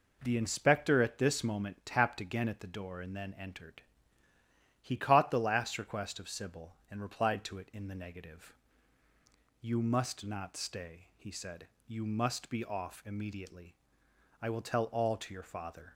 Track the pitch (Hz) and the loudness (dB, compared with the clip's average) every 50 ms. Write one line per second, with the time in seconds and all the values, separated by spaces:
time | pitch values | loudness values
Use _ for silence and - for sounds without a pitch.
0 | _ _ _ _ - 127 120 117 113 - - - - 147 147 151 - - 147 127 | _ _ _ _ -2 0 2 2 2 0 -2 4 8 8 8 8 6 6 6 6
1 | 117 113 - - 127 147 - - - 113 107 104 101 101 92 - _ - - 127 | 6 4 4 2 2 2 4 2 0 0 0 0 -2 -4 -6 -10 _ 0 6 6
2 | 120 117 - - 104 90 120 117 120 110 104 - - 92 87 110 95 92 90 90 | 6 6 4 -8 -8 -4 -2 -2 -2 -2 -4 -6 -10 -10 -8 -8 -8 -8 -8 -8
3 | 90 92 95 98 98 98 - - 95 95 90 - 90 80 _ - - _ _ _ | -8 -8 -6 -6 -8 -8 -10 -10 -12 -12 -12 -14 -18 -18 _ -20 -20 _ _ _
4 | _ _ _ _ _ _ _ _ _ _ _ _ _ _ _ _ _ - 131 107 | _ _ _ _ _ _ _ _ _ _ _ _ _ _ _ _ _ -4 -4 -2
5 | - - 139 139 147 - - 123 113 107 107 117 120 - - - 101 - - 104 | 6 8 8 8 8 6 0 0 2 4 2 2 0 0 -8 -8 -8 -6 -6 -6
6 | 98 - - - 92 - - - 104 92 85 85 82 90 - _ _ _ 101 101 | -4 -6 -8 -12 -10 -10 -8 -8 -8 -10 -10 -12 -16 -16 -18 _ _ _ -10 -8
7 | 101 98 - - 113 110 107 101 - - 104 95 92 - - 107 101 98 95 95 | -8 -10 0 2 4 4 4 2 -4 -8 -10 -10 -12 -12 -12 -10 -10 -8 -8 -8
8 | 87 87 87 90 85 82 78 90 - - - _ _ _ _ _ _ _ _ _ | -10 -10 -12 -14 -16 -16 -18 -18 -20 -20 -20 _ _ _ _ _ _ _ _ _
9 | _ _ _ _ _ _ _ _ _ _ _ _ - 113 117 117 117 117 120 127 | _ _ _ _ _ _ _ _ _ _ _ _ -4 -2 0 2 2 4 4 4
10 | 120 - - - 104 101 104 98 95 87 - - - - - 98 87 85 82 87 | 2 0 -6 -8 -8 -6 -6 -6 -8 -8 -8 -8 -8 -8 -8 -10 -10 -10 -14 -18
11 | 90 _ _ _ - 104 92 - - 95 87 85 - _ _ _ _ - 113 110 | -20 _ _ _ -14 -12 -10 -10 -10 -10 -12 -14 -16 _ _ _ _ -10 -6 -4
12 | 110 107 107 110 117 123 123 - - - - 113 113 - 104 95 90 90 - - | -2 0 2 2 2 2 0 -4 -6 -4 -4 -4 -2 -2 -2 -4 -4 -4 -10 -14
13 | _ 107 101 104 104 104 98 98 92 - - 90 87 87 _ _ _ _ _ _ | _ -8 -6 -4 -4 -6 -6 -8 -10 -12 -14 -18 -18 -18 _ _ _ _ _ _
14 | _ _ _ _ _ _ _ _ - 113 113 113 113 - - 120 113 - - 117 | _ _ _ _ _ _ _ _ -4 -2 -2 -2 -2 2 2 2 2 2 2 2
15 | 117 113 110 101 - - 98 92 90 - - 92 82 85 - - 85 87 - | 2 2 2 0 -4 -10 -10 -12 -12 -10 -8 -8 -8 -8 -10 -12 -18 -18 -20